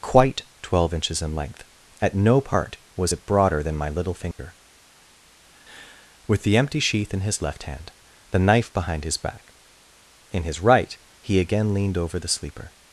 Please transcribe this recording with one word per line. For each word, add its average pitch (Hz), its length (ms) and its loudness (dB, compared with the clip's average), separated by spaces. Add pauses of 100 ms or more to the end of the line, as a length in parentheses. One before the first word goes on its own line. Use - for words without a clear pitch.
Quite 127 420 4 (180)
twelve 85 320 2
inches 80 280 -4
in 78 140 -6
length, - 280 -10 (380)
at 101 140 0
no 113 260 6
part - 360 -4 (200)
was 90 160 0
it 87 140 -6
broader 95 360 4
than 78 160 -4
my 73 120 -4
little 85 240 -4
finger. - 420 -10 (1700)
With 104 160 0
the 107 140 4
empty 143 220 0
sheath 104 340 -2
in 98 80 -2
his 104 200 -4
left 76 220 -6
hand, 73 280 -12 (400)
the 98 80 2
knife 107 340 4
behind 85 300 -4
his 80 140 -6
back. - 360 -10 (760)
in 90 140 -2
his 80 160 -6
right, 113 360 4 (240)
he 98 180 2
again 104 340 0
leaned 98 240 0
over 85 220 -4
the 87 100 -8
sleeper. - 440 -8 (200)